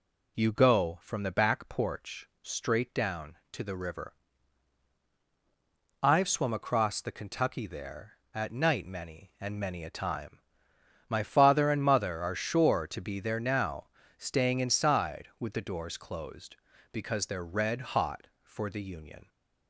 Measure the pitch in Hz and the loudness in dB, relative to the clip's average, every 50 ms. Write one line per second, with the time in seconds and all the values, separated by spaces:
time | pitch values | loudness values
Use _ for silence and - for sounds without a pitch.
0 | _ _ _ _ _ _ _ - 110 110 110 - 135 127 117 101 90 82 85 - | _ _ _ _ _ _ _ 0 0 0 4 6 6 6 8 6 4 0 -4 -8
1 | - - - 104 101 95 92 - 107 107 123 - - _ - - 117 92 73 - | -10 -8 -6 -4 -4 -2 2 2 2 2 2 -2 -6 _ -2 -2 -2 -2 -2 -6
2 | _ - - - - _ _ _ _ - - - - - 113 113 123 _ _ - | _ -14 -14 -14 -16 _ _ _ _ -10 -10 -6 -2 0 0 0 0 _ _ -2
3 | 110 98 90 82 76 73 76 _ _ _ - - 110 101 95 92 92 90 85 - | -2 -2 -4 -6 -10 -12 -16 _ _ _ -10 -8 -6 -6 -6 -4 -4 -6 -6 -6
4 | - - _ _ _ _ _ _ _ _ _ _ _ _ _ _ _ _ _ _ | -10 -12 _ _ _ _ _ _ _ _ _ _ _ _ _ _ _ _ _ _
5 | _ _ _ _ _ _ _ _ _ _ _ _ _ _ _ _ _ _ _ _ | _ _ _ _ _ _ _ _ _ _ _ _ _ _ _ _ _ _ _ _
6 | - 139 151 175 190 - - - 147 120 113 104 - - - 113 110 104 - - | 4 4 6 4 4 0 -2 -2 0 -2 -2 -4 -2 0 2 2 2 2 0 -4
7 | - 110 - - 110 98 - - 127 131 - 135 110 90 - 73 69 69 73 73 | -8 -8 -10 -8 -12 -10 -2 -2 -2 -2 -2 -6 -8 -8 -8 -10 -10 -10 -10 -12
8 | - - - _ _ _ _ 107 110 - 110 127 156 165 143 101 - 90 95 87 | -14 -16 -20 _ _ _ _ -6 -6 -6 -4 0 0 2 0 0 -4 -8 -8 -8
9 | 85 82 80 85 92 _ _ _ 101 101 104 104 104 92 90 87 80 78 - - | -10 -10 -14 -18 -20 _ _ _ -8 -6 -4 -4 -4 -4 -4 -6 -8 -10 -8 -6
10 | 95 90 78 76 73 - - _ _ _ _ _ _ _ _ _ _ _ _ _ | -4 -4 -4 -4 -8 -12 -18 _ _ _ _ _ _ _ _ _ _ _ _ _
11 | _ _ 113 110 110 - - 151 139 139 139 147 147 147 147 147 139 143 139 123 | _ _ -2 -2 -2 2 6 8 8 8 8 6 2 2 2 2 4 4 4 4
12 | 101 92 85 82 87 87 92 - - - - 165 165 143 107 87 80 - - 110 | 4 0 -4 -2 -2 -4 -4 -4 -4 0 4 6 6 6 6 4 0 -4 -8 -8
13 | 90 - 98 98 95 113 110 113 113 123 135 131 110 80 71 - - _ _ _ | -6 -6 -6 -4 -2 -4 -4 -2 -2 -2 0 0 0 -2 -4 -8 -12 _ _ _
14 | _ _ _ _ - - - 135 127 127 127 127 127 127 - - - 151 143 117 | _ _ _ _ -12 -2 0 2 2 2 2 2 2 2 2 4 4 4 4 4
15 | 90 78 71 - - - _ _ 123 110 - 117 95 - 95 85 82 85 - - | 2 0 -6 -10 -14 -18 _ _ -6 -4 -4 -4 -4 -2 -4 -4 -4 -6 -8 -10
16 | - - 92 82 78 67 - - - - - _ _ _ _ - _ _ - 110 | -8 -8 -6 -6 -6 -8 -10 -14 -16 -18 -20 _ _ _ _ -20 _ _ -8 -8
17 | - - 117 104 - - 98 92 87 82 87 104 107 110 120 127 127 - - 113 | -4 -2 -2 -4 -2 -4 -4 -6 -6 -2 0 0 2 2 0 -4 -6 0 2 2
18 | 85 76 69 - - _ _ _ _ _ - - 107 101 95 107 101 95 87 78 | 2 2 -2 -8 -14 _ _ _ _ _ -8 -6 -6 -4 -4 -6 -6 -6 -8 -10
19 | 78 76 - - - _ _ _ _ _ _ _ _ | -12 -14 -16 -18 -20 _ _ _ _ _ _ _ _